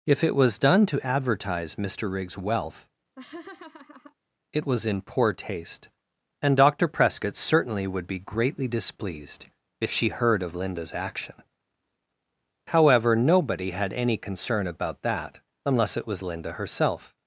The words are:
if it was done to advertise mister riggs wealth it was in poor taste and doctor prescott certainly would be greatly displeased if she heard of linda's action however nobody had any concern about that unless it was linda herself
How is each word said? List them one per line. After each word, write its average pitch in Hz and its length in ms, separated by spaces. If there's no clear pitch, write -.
if 147 160
it 160 100
was 127 240
done 180 300
to 131 200
advertise 104 680
mister 101 320
riggs 95 280
wealth 95 500
it 147 120
was 120 220
in 98 160
poor 117 300
taste - 560
and 143 160
doctor 143 300
prescott 107 480
certainly 107 540
would 92 180
be 95 140
greatly 120 480
displeased 98 760
if 113 100
she 113 200
heard 110 340
of 82 100
linda's 87 400
action - 400
however 123 480
nobody 117 560
had 98 220
any 120 220
concern 101 520
about 85 340
that 98 380
unless 123 300
it - 100
was 98 160
linda 85 300
herself 104 600